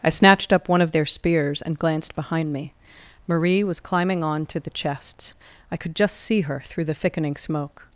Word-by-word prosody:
I 160 - +4
snatched 195 +5 +7
up 190 - +3
one 180 0 +4
of 170 -2 +2
their 155 -1 +2
spears 150 -1 +2
and 160 -1 -5
glanced 160 0 -1
behind 155 0 -3
me. 145 0 -8 0.5
Marie 175 +4 +2
was 175 -5 -2
climbing 180 -1 -1
on 155 0 -2
to 165 - -6
the 145 - -11
chests; 140 -3 -4 0.4
I - - -5
could 170 -3 -10
just 205 +2 +3
see 220 -2 +3
her 140 -5 -6
through 165 - -5
the 155 - -2
thickening 155 -2 -3
smoke. 145 -1 -6
160 Hz, 205 wpm, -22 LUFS, 150-180 Hz, 0.5 s, snatched